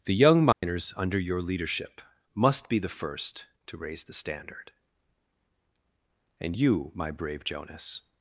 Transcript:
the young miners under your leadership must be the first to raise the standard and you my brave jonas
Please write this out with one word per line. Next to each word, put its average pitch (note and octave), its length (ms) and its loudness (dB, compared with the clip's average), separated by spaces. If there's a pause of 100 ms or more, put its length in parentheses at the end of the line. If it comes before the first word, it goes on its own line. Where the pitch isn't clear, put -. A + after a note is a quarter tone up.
the G2 100 2
young D#3 280 8
miners F2 540 0
under F#2+ 220 0
your F2+ 240 -2
leadership F2 580 -4 (320)
must C3 380 2
be A2+ 100 2
the F2+ 160 -6
first - 500 -8 (200)
to - 100 -14
raise D#2+ 280 -8
the - 80 -10
standard - 580 -8 (1700)
and F2 160 -4
you G2+ 400 2
my D#2 160 -4
brave D2+ 320 -6
jonas - 640 -10 (140)